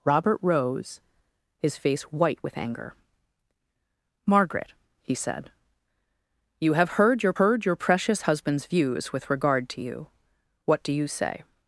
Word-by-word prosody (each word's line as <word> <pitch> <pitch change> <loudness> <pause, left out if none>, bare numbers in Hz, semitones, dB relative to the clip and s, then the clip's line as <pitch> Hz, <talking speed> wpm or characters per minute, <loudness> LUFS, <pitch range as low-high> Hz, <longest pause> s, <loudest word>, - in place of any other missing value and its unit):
Robert 155 +10 +3
rose, 145 -8 -1 0.6
his 155 -2 -1
face 140 0 -1
white 160 +1 +1
with - - -8
anger. 115 0 -8 1.3
"Margaret," 200 -4 +3 0.3
he - - -4
said, - - -6 1.1
"you 160 -1 +3
have 175 +1 +2
heard 225 +4 +5
your 190 -4 +3
heard 210 +3 +4
your 180 -3 +1
precious 190 +4 +2
husband's 145 -3 -1
views 140 -8 -1
with 135 +1 -6
regard 135 -3 +1
to - - -8
you. 130 +5 -10 0.6
What 155 - +2
do 145 - -3
you 145 0 -1
say?" - - -4
155 Hz, 140 wpm, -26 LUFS, 140-185 Hz, 1.3 s, heard